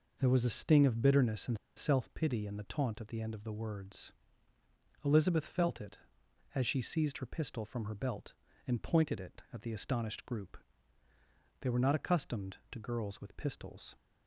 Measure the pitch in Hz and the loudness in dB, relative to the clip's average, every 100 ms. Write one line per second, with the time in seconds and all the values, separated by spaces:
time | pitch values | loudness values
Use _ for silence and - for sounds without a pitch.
0 | _ _ 127 127 120 - - 151 139 113 | _ _ 4 4 4 0 6 8 8 6
1 | 131 139 120 107 - 117 _ - - 135 | 4 6 4 0 -2 -4 _ -4 0 0
2 | - - 156 117 104 101 101 - 127 107 | 0 -4 -2 0 -4 -6 -6 -2 -2 -2
3 | 110 113 113 107 110 107 113 101 98 - | -6 -4 -4 -6 -6 -6 -4 -6 -8 -10
4 | - _ _ _ _ _ _ _ _ _ | -12 _ _ _ _ _ _ _ _ _
5 | 143 151 156 165 - - 170 - 101 - | 4 6 6 0 -2 0 0 -2 -12 -12
6 | _ _ _ _ _ 135 123 135 - - | _ _ _ _ _ -2 0 0 0 0
7 | 151 - 123 - 147 - 107 120 104 104 | 0 -2 -6 -4 -4 -4 -6 -6 -6 -4
8 | 131 104 - _ _ _ - 123 - 165 | -4 -4 -8 _ _ _ -4 -2 2 2
9 | 156 101 90 - - 110 117 110 - 123 | 4 -2 -6 -14 -12 -8 -6 -4 -2 0
10 | 110 - - 113 95 - _ _ _ _ | -2 -6 -6 -6 -6 -16 _ _ _ _
11 | _ _ _ _ _ _ 127 123 131 147 | _ _ _ _ _ _ -2 2 2 2
12 | - 175 - 104 95 - _ 117 107 120 | 2 0 0 -4 -6 -10 _ -12 -6 -4
13 | 101 - 101 - 143 - - - - - | -4 -6 -12 -6 -6 -4 -10 -12 -14 -16
14 | _ _ | _ _